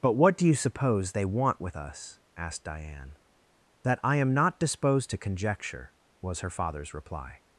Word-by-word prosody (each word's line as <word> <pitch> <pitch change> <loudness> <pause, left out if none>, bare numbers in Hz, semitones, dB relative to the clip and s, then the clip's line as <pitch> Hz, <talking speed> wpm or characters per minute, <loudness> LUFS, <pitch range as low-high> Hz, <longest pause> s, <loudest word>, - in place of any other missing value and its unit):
"But - - +4
what 180 +5 +7
do 175 -1 +3
you 160 - +7
suppose 115 -7 0
they 100 0 -1
want 125 +8 +1
with 90 -1 -8
us?" 75 -2 -12 0.2
asked 85 0 -8
Diane. 75 -3 -12 0.7
"That 125 -1 +1
I 135 +2 +3
am 135 -2 +3
not 150 +6 +3
disposed 135 -4 +1
to 100 - -4
conjecture," 95 - -5 0.3
was 90 -1 -6
her 90 - -6
father's 80 -3 -6
reply. - - -12
100 Hz, 175 wpm, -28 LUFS, 85-135 Hz, 0.7 s, what